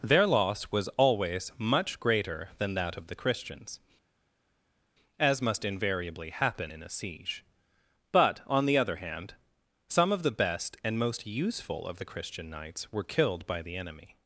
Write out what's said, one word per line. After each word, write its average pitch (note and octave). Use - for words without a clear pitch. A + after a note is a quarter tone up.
Their D3
loss G#2
was G#2
always G2+
much B2+
greater G2
than G2
that F2+
of E2
the F#2
Christians, -
as C#3
must A2+
invariably F2+
happen F#2
in D#2+
a E2
siege; -
but, D#3+
on C#3
the C#3
other G2+
hand, E2
some F3
of F#3
the D3+
best F2+
and A2+
most A#2
useful G#2+
of F2
the F#2+
Christian E2
Knights D#2+
were G#2
killed G2+
by E2+
the E2+
enemy. D#2+